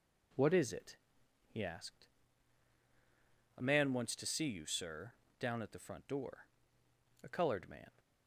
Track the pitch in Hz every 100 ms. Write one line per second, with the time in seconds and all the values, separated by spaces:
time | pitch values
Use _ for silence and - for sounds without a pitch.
0 | _ _ _ - 143 180 135 - - -
1 | _ _ _ _ _ - 92 82 - _
2 | - _ _ _ _ _ _ _ _ -
3 | _ _ _ - _ - 127 147 139 127
4 | 117 - 104 - 156 95 76 - 87 78
5 | 110 - _ _ 123 117 104 - - 87
6 | - 139 127 - - _ _ _ _ _
7 | _ - - - 165 101 80 69 - _
8 | _ _